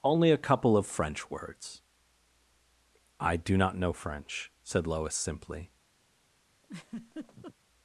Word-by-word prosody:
"Only 160 +4 +6
a 150 - +6
couple 125 -6 +4
of 100 - +2
French 75 -2 -4
words." - - -11 1.4
"I 85 0 +1
do 90 +3 +1
not 95 0 +3
know 90 -2 0
French," 75 -1 -8
said - - -1
Lois 80 -1 -3
simply. - - -5
95 Hz, 105 wpm, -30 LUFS, 80-125 Hz, 1.4 s, Only